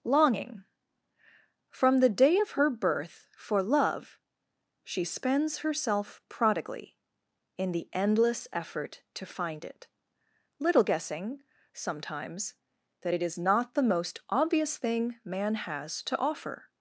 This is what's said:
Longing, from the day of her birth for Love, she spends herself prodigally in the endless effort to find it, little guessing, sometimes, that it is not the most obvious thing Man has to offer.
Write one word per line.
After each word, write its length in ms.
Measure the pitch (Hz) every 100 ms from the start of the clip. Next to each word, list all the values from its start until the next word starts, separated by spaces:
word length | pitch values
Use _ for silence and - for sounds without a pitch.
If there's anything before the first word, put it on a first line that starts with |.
Longing, 600 | 220 285 302 202 - 190 - _ _ _ _ _ _ _ _ _ _
from 300 | - 262 262
the 100 | 247
day 300 | 196 269 370
of 140 | 415
her 180 | - 294
birth 560 | 226 180 147 165 - _ -
for 260 | - 202
Love, 560 | 190 294 185 - - - _ _ _ _ _ _
she 220 | - -
spends 540 | 175 - 254 277 311 -
herself 640 | 311 294 240 208 202 - _
prodigally 680 | - 220 202 - 104 - _ _ _ _ _ _ -
in 140 | 185
the 140 | 170 -
endless 560 | 180 202 214 233 240 -
effort 480 | 170 165 151 147 - _
to 140 | - 190
find 360 | - 170 156
it, 260 | - - - _ _ _ _ _ _ _
little 260 | 320 330
guessing, 580 | 185 156 - 160 202 277 _ _ _
sometimes, 800 | - - 151 156 151 147 175 - _ _ _ _ _
that 120 | 175
it 120 | 170
is 160 | 175 170
not 340 | 180 208 247
the 100 | -
most 360 | 247 175 175 - -
obvious 480 | 220 320 311 302 -
thing 400 | 233 233 233 233
Man 300 | 175 190 208
has 480 | 214 - 147 156 -
to 140 | - -
offer. 500 | 285 302 147 - - _